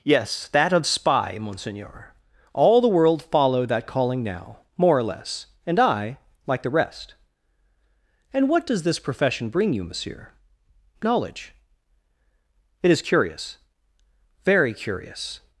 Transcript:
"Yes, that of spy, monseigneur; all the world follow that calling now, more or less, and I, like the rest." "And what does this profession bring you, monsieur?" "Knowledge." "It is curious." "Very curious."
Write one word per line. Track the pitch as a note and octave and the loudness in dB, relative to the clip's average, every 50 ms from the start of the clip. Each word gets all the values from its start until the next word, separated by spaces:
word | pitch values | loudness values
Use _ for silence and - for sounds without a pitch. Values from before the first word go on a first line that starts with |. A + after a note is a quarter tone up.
| _ | _
"Yes, | C#3+ D3 B2+ G#2 - - - - | 2 2 2 2 -4 -10 -12 -10
that | - - C#3+ D3+ F3+ F#3 | 0 2 2 2 4 2
of | F3 D3+ | 0 0
spy, | - - - - E3+ C#3 B2 G2+ F#2 F#2+ G#2+ | 0 -4 -2 0 2 2 2 0 -4 -8 -8
monseigneur; | A2 G#2 G2 F#2 - A#2+ G2+ G2+ G2 - - - - - _ _ _ _ _ _ _ _ _ | -8 -10 -10 -10 -10 -10 -10 -10 -12 -14 -16 -20 -20 -20 _ _ _ _ _ _ _ _ _
all | C3+ D3 F#3+ A3+ B3 | 4 4 6 6 6
the | A#3+ A#3+ G3 | 4 4 4
world | E3 D#3+ D#3+ E3 D3+ | 4 4 4 4 2
follow | - _ - D#3 C#3 C3 B2+ B2+ B2 | -4 _ 2 2 4 4 2 0 0
that | A#2 B2 A2+ - | 0 -2 -2 -2
calling | - - C3 B2+ B2 B2+ B2+ A#2 | -4 -2 -2 0 0 -2 -2 -4
now, | G#2 F2+ F2+ F2+ - G#2 - _ _ _ | -6 -6 -8 -12 -16 -20 -20 _ _ _
more | - F3+ F3+ D3+ | 2 4 4 4
or | C3 A#2 | 4 2
less, | G#2 - - - - - - - _ _ _ _ | -2 -6 -8 -10 -12 -12 -12 -14 _ _ _ _
and | E3+ E3 G#3 | -2 2 2
I, | B3+ A3+ B2+ G#2 G#2 A2 C3 - _ _ _ _ _ | 2 2 2 -2 -4 -8 -10 -14 _ _ _ _ _
like | - C3 B2 - | -4 -4 -2 -2
the | B2+ C3 | 0 0
rest." | E3 C3+ - - - - - - _ _ _ _ _ _ _ _ _ _ _ _ _ _ _ _ _ _ _ _ _ _ _ - | 0 0 0 -6 -18 -20 -20 -20 _ _ _ _ _ _ _ _ _ _ _ _ _ _ _ _ _ _ _ _ _ _ _ 0
"And | C4+ C4+ C4+ | 0 2 2
what | E4 E4+ E4+ | 2 0 0
does | - B3+ F#3+ | 0 -4 0
this | D3+ F3 D#3 | 0 -2 -2
profession | - - - C3 - D3 C3 - - A#2+ A2 | -2 -4 -8 -2 0 0 0 0 -2 -6 -4
bring | G#2+ F3 G#3+ G#3 C3+ | -2 0 0 0 -2
you, | G2+ F2+ | -2 -4
monsieur?" | E2+ E2+ - - - - - - - _ _ _ _ _ _ _ _ _ _ _ _ _ _ - | -8 -10 -10 -10 -10 -12 -14 -18 -20 _ _ _ _ _ _ _ _ _ _ _ _ _ _ -2
"Knowledge." | A3 A#3+ G#3 A2 - - - - - _ _ _ _ _ _ _ _ _ _ _ _ _ _ _ _ _ _ _ _ _ _ _ _ _ _ | 0 0 0 -2 -4 -10 -16 -18 -18 _ _ _ _ _ _ _ _ _ _ _ _ _ _ _ _ _ _ _ _ _ _ _ _ _ _
"It | - F3+ | 4 4
is | E3 - - | 4 4 2
curious." | - F#3+ D#3 G#2+ E2 D#2 - - - - _ _ _ _ _ _ _ _ _ _ _ _ _ _ _ _ _ _ | 0 2 2 2 0 -4 -12 -14 -14 -16 _ _ _ _ _ _ _ _ _ _ _ _ _ _ _ _ _ _
"Very | F#3 G3 F#3+ D3+ A#2+ G#2 | 2 4 4 2 0 -2
curious." | - - A2+ F#2+ F2+ - - - - - - - - _ _ _ _ | -6 -8 -6 -6 -6 -8 -14 -14 -12 -12 -12 -14 -16 _ _ _ _